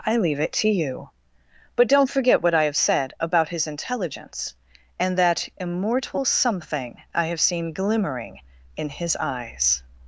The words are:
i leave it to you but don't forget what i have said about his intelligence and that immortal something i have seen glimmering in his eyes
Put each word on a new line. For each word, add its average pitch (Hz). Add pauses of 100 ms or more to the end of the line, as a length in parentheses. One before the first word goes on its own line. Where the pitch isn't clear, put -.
i 226
leave 160
it 151
to -
you 147 (640)
but 240
don't 277
forget 233
what 165
i 156
have 147
said 143
about 165
his 170
intelligence - (420)
and 185
that 175
immortal 208
something 165 (100)
i 165
have 165
seen 170
glimmering 170 (380)
in 156
his 170
eyes 127 (240)